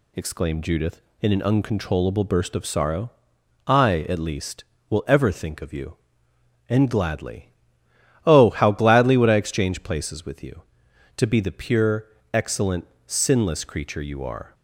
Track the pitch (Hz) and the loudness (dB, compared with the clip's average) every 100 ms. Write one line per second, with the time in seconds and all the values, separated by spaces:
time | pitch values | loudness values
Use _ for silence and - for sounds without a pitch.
0 | _ - - - 87 80 78 80 80 - | _ -10 -10 -4 -4 -2 -2 -2 -4 -8
1 | _ _ 110 101 98 107 - 101 - 92 | _ _ 0 0 0 -2 -2 -6 -2 0
2 | 92 101 98 90 90 95 - 85 76 82 | 0 -2 0 -2 -2 -8 -6 -4 -2 -4
3 | 123 _ _ _ _ _ - 135 123 85 | -8 _ _ _ _ _ 0 2 4 0
4 | 76 87 82 71 - - _ _ _ 104 | -2 -6 -4 -6 -10 -16 _ _ _ -4
5 | - 139 123 - 85 76 73 71 67 - | 2 2 2 -2 -10 -10 -12 -10 -12 -16
6 | _ _ _ _ _ _ _ 123 135 110 | _ _ _ _ _ _ _ 0 2 0
7 | 85 76 64 57 _ _ _ _ _ _ | -2 -6 -12 -16 _ _ _ _ _ _
8 | _ _ - 147 110 - 107 101 110 117 | _ _ 6 8 8 6 2 4 6 6
9 | 123 131 117 107 - - 92 90 - 78 | 6 4 4 4 0 -2 -2 -2 -6 -6
10 | - 73 - 67 65 82 _ _ _ _ | -6 -10 -12 -12 -14 -16 _ _ _ _
11 | _ - 117 117 95 - - 117 110 107 | _ -4 0 0 -2 -8 -2 0 2 -2
12 | - _ _ 113 - - 98 90 - _ | -8 _ _ -4 -4 -2 -2 -2 -6 _
13 | _ - - 131 98 76 - 80 73 80 | _ -4 0 2 2 -2 -8 -10 -8 -10
14 | 73 69 65 55 - _ | -8 -8 -8 -10 -14 _